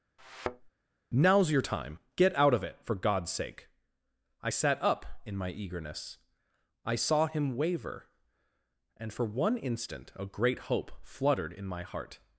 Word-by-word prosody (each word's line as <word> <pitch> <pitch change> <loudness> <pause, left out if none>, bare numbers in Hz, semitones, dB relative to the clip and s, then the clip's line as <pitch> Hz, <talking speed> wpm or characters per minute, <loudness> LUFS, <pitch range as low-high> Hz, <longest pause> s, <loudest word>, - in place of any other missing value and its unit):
Now's 185 +4 +7
your 140 -3 +5
time. 75 - -5 0.2
Get 185 +1 +6
out 145 -2 +7
of 105 - -1
it, - - -7
for 115 - -2
God's 95 -3 0
sake!" - - -5 0.7
I - - -2
sat - - +2
up - - +2 0.2
in 100 - -7
my 95 -1 -3
eagerness. 90 -6 -8 0.7
I 115 - +1
saw 155 +6 +4
him 150 -5 -1
waver. 165 +4 -2 0.9
And 110 -1 -8
for 120 +2 -1
one 160 - +1
instant 120 - -5
a 100 - -7
great 120 +6 -1
hope - - -1
fluttered 80 +2 0
in 100 +3 -10
my 90 -2 -5
heart. - - -9
115 Hz, 150 wpm, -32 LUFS, 95-150 Hz, 0.9 s, Now's